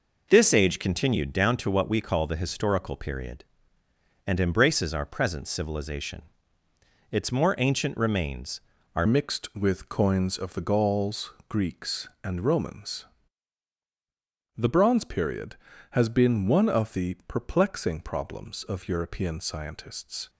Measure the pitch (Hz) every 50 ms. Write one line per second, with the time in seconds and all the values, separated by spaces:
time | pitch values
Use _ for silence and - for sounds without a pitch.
0 | _ _ _ _ _ _ 185 226 226 - - 110 95 90 - - - 95 87 -
1 | - 135 117 87 71 69 69 92 98 110 123 127 - 107 95 98 92 - 107 113
2 | - - 98 82 80 76 80 78 87 85 - - - 104 101 92 - - 71 -
3 | - - 69 65 64 60 58 - - _ _ _ _ _ _ _ _ _ _ _
4 | _ _ _ _ _ - 92 87 92 87 82 110 127 156 156 - - 76 78 76
5 | 71 - - - 139 95 85 71 67 - - - 80 76 78 76 69 76 76 71
6 | - - - - 78 - _ _ _ _ _ _ _ _ _ _ _ _ _ _
7 | _ _ - 107 - - 120 131 151 185 - - 123 135 139 - - 139 - -
8 | 113 110 107 95 78 71 67 60 64 - - - _ _ _ _ _ _ _ 80
9 | 85 110 120 143 - - - - - - _ 104 98 98 92 - - _ - -
10 | 104 98 95 95 92 92 - - - 90 - 95 87 95 101 107 107 101 101 104
11 | 101 101 107 - - - - _ _ _ - 107 95 85 - _ - - - -
12 | - - _ _ - 98 90 87 92 131 170 147 85 - - - 104 - - -
13 | - _ _ _ _ _ _ _ _ _ _ _ _ _ _ _ _ _ _ _
14 | _ _ _ _ _ _ _ _ _ _ _ - 113 120 120 170 196 233 247 226
15 | - - - - 85 73 62 52 52 - - - _ - - - - _ - 127
16 | 120 113 117 127 123 123 120 104 95 98 135 185 214 226 - 113 110 - - 95
17 | 90 90 90 _ _ - - 123 - - - 170 190 202 - - - 92 82 78
18 | - - - 73 67 - - - 52 95 - - - - 101 90 - - 90 85
19 | 85 - - - 98 87 80 80 - - - 78 76 76 73 - - 80 - -
20 | - _ - - - - _